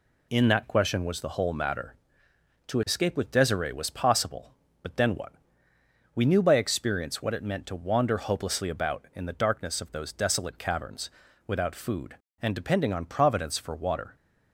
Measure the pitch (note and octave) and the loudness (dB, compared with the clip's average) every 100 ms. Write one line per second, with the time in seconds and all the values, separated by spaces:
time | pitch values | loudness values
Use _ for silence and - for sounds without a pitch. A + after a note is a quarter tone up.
0 | _ _ _ A#2+ A#2+ A2 - A2 F#2+ F#2+ | _ _ _ 4 6 4 4 2 2 0
1 | F2 E2+ D#2+ - F2+ D#2 D2 C#2 B1 _ | -2 -4 -6 -2 -2 0 -2 -4 -8 _
2 | _ _ _ _ _ _ - B2+ G#2+ - | _ _ _ _ _ _ -4 -2 0 0
3 | E3+ D3+ A2+ B2 C3 G2 D#2 B1+ D#2 - | 0 0 0 4 4 2 -2 -4 -8 2
4 | B2+ A2+ E2+ C#2 - _ _ _ F#2 - | 4 4 0 -8 -16 _ _ _ -8 0
5 | A#2+ F#2 - _ _ _ _ _ _ _ | 0 0 -8 _ _ _ _ _ _ _
6 | _ - A#2+ F#3+ F3+ C3+ A2 - A#2 F#2+ | _ 0 4 6 6 4 4 -2 0 -2
7 | D#2 - A2+ F#2 G2+ G2 - F2+ F2 A2+ | -2 -4 -4 -4 -4 -6 -6 -8 0 2
8 | B2 A2 - G2 F#2+ - F#2 D#2+ D#2+ C#2 | 2 0 0 -2 0 -2 -2 -2 -2 -2
9 | - - F2+ E2 A2 A2 E2+ - - D#2 | -10 -8 -8 0 0 0 -4 -8 -8 -10
10 | D#2 - G2+ - F2 - - E2 C2 G1+ | -10 -4 -2 0 -4 -6 -4 -4 -6 -12
11 | - _ _ _ - F#2 F2 - - F#2+ | -14 _ _ _ -4 -2 -2 -4 -6 -6
12 | B1 - _ _ A2+ G2 F#2 F#3+ C3+ F2+ | -6 -18 _ _ -4 -4 0 0 0 -2
13 | E2+ - D3 G#2+ D#2 - - D#2+ F2 D#2+ | -4 2 2 2 -4 -6 -6 -6 -4 -4
14 | - _ _ _ _ | -6 _ _ _ _